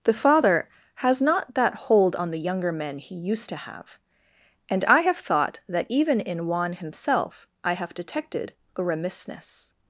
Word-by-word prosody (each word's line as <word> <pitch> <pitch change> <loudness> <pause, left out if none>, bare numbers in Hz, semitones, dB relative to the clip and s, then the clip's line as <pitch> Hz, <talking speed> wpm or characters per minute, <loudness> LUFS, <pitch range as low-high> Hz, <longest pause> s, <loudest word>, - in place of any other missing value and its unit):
"The 225 - +4
Father 290 +7 +5 0.3
has 260 +1 +2
not 280 -3 +2
that 250 -2 +2
hold 195 -5 +4
on 175 -1 -3
the 160 - -5
younger 180 +1 -2
men 150 -3 -6
he 185 +6 -14
used 210 +7 -1
to - - -4
have, - - -14 0.7
and 190 -1 0
I 315 - +8
have 360 0 +2
thought - - 0
that 175 -2 -2
even 285 -1 +2
in 170 -3 -5
Juan 175 0 -1
himself 165 -4 -2 0.2
I 175 - +1
have 175 -1 -6
detected 300 - -6 0.2
a 185 - -2
remissness. 175 +1 -4
185 Hz, 170 wpm, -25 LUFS, 175-255 Hz, 0.7 s, I